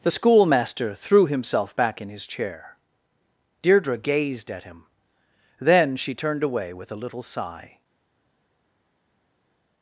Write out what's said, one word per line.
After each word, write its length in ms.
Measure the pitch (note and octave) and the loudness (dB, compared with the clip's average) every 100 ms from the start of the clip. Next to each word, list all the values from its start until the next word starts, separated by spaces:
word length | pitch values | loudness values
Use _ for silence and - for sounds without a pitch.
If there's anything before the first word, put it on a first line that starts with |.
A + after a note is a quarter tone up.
The 80 | F3 | 0
Schoolmaster 840 | - A#3 A3+ F#3 C3 - - A2+ | 2 6 6 6 2 0 -4 -6
threw 320 | G2+ - G3+ E3 | -6 2 4 4
himself 480 | C#3 A#2+ A#2 - | 0 0 -2 -2
back 260 | - A#2 - | -2 -2 -2
in 80 | G2+ | -12
his 160 | G#2 | -8
chair. 520 | - - G#2 D#2+ - - _ _ _ _ _ _ _ _ | -8 -6 -6 -8 -18 -20 _ _ _ _ _ _ _ _
Deirdre 340 | E3+ G3 D3+ A#2 | 4 4 2 -4
gazed 520 | B2+ C#3+ C#3+ B2 - | -2 -2 -2 -6 -10
at 140 | F#2+ | -12
him, 220 | F2+ E2 _ _ _ _ _ _ _ _ | -12 -20 _ _ _ _ _ _ _ _
then 360 | C3+ F3+ D3 C3 | 4 4 4 0
she 180 | - | -4
turned 300 | B2 D#3 D3 | -4 -4 -2
away 280 | C#3+ B2 F2+ | -2 -2 -6
with 200 | F2+ - | -10 -12
a 40 | G#2+ | -12
little 260 | A#2+ A#2+ | -10 -10
sigh. 560 | - - F#2 E2 - _ _ _ _ _ _ _ _ _ _ _ _ _ _ _ _ _ _ _ _ _ | -6 -6 -6 -12 -18 _ _ _ _ _ _ _ _ _ _ _ _ _ _ _ _ _ _ _ _ _